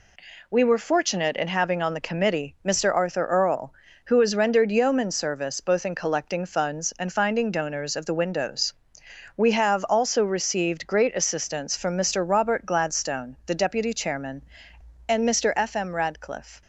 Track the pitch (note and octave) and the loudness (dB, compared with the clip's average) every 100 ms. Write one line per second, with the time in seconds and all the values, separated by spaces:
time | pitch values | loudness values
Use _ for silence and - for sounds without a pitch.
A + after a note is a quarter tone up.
0 | _ - - - - A3+ B3 A#3 - E4+ | _ -20 -20 -20 0 4 4 4 4 2
1 | E4 F#3+ D#3 - E3+ F#3 F3+ F3 E3 D#3+ | 2 0 0 -2 -2 0 0 0 -2 -2
2 | - E3 G3+ E3 C#3+ _ F#3+ F#3+ G3+ - | -6 0 2 0 -6 _ -2 0 2 2
3 | F3+ F#3 - F#3 F#3+ D3 - - _ - | 0 -2 0 2 2 0 -6 -18 _ -20
4 | - B3 A3 G3+ A3 A#3 A3 G#3+ C4 C4 | 2 4 4 2 4 4 4 4 2 2
5 | G#3 - D#3 C#3 C#3 - - F3+ F#3+ E3+ | 0 -2 -4 -4 -6 -4 0 0 0 -4
6 | E3 D3+ - F3 F3+ E3 D3+ D3+ E3 - | -2 -2 -2 -6 -2 -2 -2 -2 -8 -6
7 | F#3 G#3 G#3 A3 A3+ E3+ D3+ D3 D3 D#3 | -4 0 0 2 0 -2 -4 -6 -6 -6
8 | D#3+ E3 F3 E3+ B2+ - - - _ - | -4 -2 0 -2 -4 -4 -6 -6 _ -20
9 | - - - - A3+ A3 G#3+ G3+ - G#3+ | -20 -20 -14 2 4 4 2 2 2 2
10 | B3 B3 G3+ F#3+ - F#3 E3+ E3 - G#3 | 2 0 0 0 -2 -2 -2 -4 -2 2
11 | A#3+ - - E3 - D3+ C#3+ - F#3 F3+ | 2 0 -4 -4 -6 -6 -6 -4 -2 -2
12 | G3 G3+ F3 G3+ A3+ A#3 F#3+ E3+ D#3+ - | 0 -2 2 2 2 -2 0 0 0 -2
13 | - C3+ B2 C3 - F3 F#3+ A3+ A3+ A3+ | -4 -6 -8 -14 -6 -2 0 0 -2 -4
14 | E3+ C#3 C3+ C#3 - - - - - - | -4 -4 -6 -10 -16 -20 -20 -20 -20 -16
15 | - A3+ A#3 A3+ A3 - A3 G#3+ F#3+ E3+ | -2 2 2 2 2 0 -2 -2 -4 -2
16 | D#3+ D#3 - - - - | -2 -4 -12 -12 -12 -20